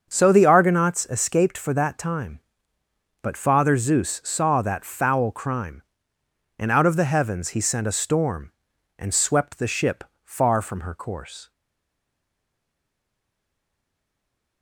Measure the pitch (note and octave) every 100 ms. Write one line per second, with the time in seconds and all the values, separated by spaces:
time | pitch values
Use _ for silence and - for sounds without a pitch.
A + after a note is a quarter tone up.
0 | _ - F#3 G3 E3 E3+ F3+ F3 F3 E3+
1 | - B2 - D#3+ F#3 - - C#3 D3 -
2 | E3 E3 G2 D2 _ _ _ _ _ _
3 | _ _ A2+ - C#3+ C3+ D3 C3+ A#2+ D3+
4 | F2+ - - - D#3+ C#3 G2+ F#2+ - -
5 | C3 C3+ A#2 - C#3 B2+ F2+ C#2 _ _
6 | _ _ _ _ _ - A2 B2 E3 E3
7 | D3 D#3 A#2 F2+ E2+ A2+ - A#2+ G#2+ -
8 | - D#3 D#3 E2 C#2 _ _ _ _ -
9 | G2 - - D3 C#3+ - A#2 - C3+ -
10 | - _ _ - B2+ A2 - G2 F2 E2+
11 | - F2 - - - _ _ _ _ _
12 | _ _ _ _ _ _ _ _ _ _
13 | _ _ _ _ _ _ _ _ _ _
14 | _ _ _ _ _ _